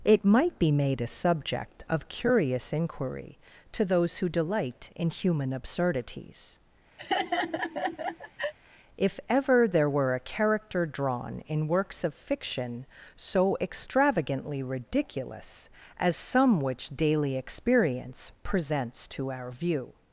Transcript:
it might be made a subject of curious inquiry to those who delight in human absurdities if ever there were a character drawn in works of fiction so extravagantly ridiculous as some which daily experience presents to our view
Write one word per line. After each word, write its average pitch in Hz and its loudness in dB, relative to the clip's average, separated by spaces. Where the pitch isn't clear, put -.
it 208 6
might 247 6
be 160 4
made 143 2
a 120 -2
subject - -2
of 160 -2
curious 165 0
inquiry 143 -6
to - 0
those 175 2
who 180 0
delight 160 -2
in 165 0
human 143 0
absurdities - -4
if - -2
ever 247 4
there 156 4
were 139 2
a 127 0
character 214 0
drawn 127 -4
in 156 -2
works 185 -2
of 156 -2
fiction 123 -6
so 190 0
extravagantly 156 0
ridiculous 127 -6
as 175 2
some 247 4
which 131 -4
daily 151 2
experience 131 0
presents 139 -2
to 135 -4
our 127 -8
view 139 -2